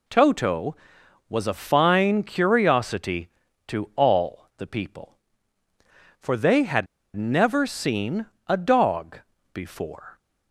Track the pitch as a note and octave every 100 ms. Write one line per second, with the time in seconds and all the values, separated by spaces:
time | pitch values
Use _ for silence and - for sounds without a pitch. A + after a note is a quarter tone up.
0 | _ - D4 A3 G#2+ E2 A2 - _ _
1 | _ _ _ A2+ G#2 F#2+ - C#3+ E3+ F3+
2 | G3 G#3 - - F3+ A#3 F#3+ B2+ A2+ G2+
3 | - F2+ E2+ _ _ _ - A2 G#2 -
4 | C#3 F#2 F2 - _ _ G2 A2+ F#2+ -
5 | - _ _ _ _ _ _ _ _ _
6 | _ _ - A#2+ C#3+ C4+ A#3 B2 F#2+ _
7 | _ G2+ A2 C#3 A3+ C#4+ C#4 - D3 G#2+
8 | G#2 F#3+ A3 _ - F#3 F3 B3+ D3+ E2+
9 | E2 - _ _ _ F#2 F2 - D#2+ D2+
10 | - - _ _ _